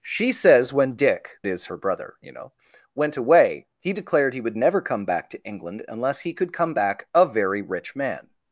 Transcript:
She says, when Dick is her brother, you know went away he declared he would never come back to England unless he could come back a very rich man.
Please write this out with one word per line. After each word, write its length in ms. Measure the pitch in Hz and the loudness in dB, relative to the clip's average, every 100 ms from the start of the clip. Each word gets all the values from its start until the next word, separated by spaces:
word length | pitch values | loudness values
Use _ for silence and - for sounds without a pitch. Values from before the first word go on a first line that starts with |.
She 300 | - - 240 | -8 -2 -2
says, 420 | - 185 131 - | 4 6 6 4
when 220 | 135 131 | 0 0
Dick 440 | 120 135 90 - - 101 | 2 2 2 -6 -8 -6
is 200 | 90 - | -6 -8
her 100 | 87 | -6
brother, 400 | 98 90 - _ | -4 -4 -8 _
you 100 | - | -20
know 200 | 62 - _ _ _ _ - | -16 -18 _ _ _ _ -4
went 200 | 151 143 | -2 -2
away 520 | 120 170 110 76 _ _ | 6 6 6 0 _ _
he 140 | 180 | -6
declared 420 | 202 190 156 135 | -6 0 2 2
he 60 | 127 | -2
would 180 | 113 | -6
never 260 | 107 135 190 | 0 2 2
come 220 | - 117 | -2 -4
back 260 | 92 85 - | -2 -4 -6
to 140 | - | -16
England 400 | 107 101 82 104 - | -14 -12 -12 -12 -12
unless 320 | 110 127 143 | -6 -4 -4
he 120 | 170 | -8
could 200 | - 180 | -4 -6
come 200 | - 165 | -2 -4
back 340 | 151 101 101 - | 0 -2 -4 0
a 120 | 170 | 2
very 360 | 175 110 98 101 | 4 2 0 -2
rich 360 | 90 90 - 135 | -4 -6 -6 -8
man. 320 | 135 73 58 _ _ | -6 -8 _ _ _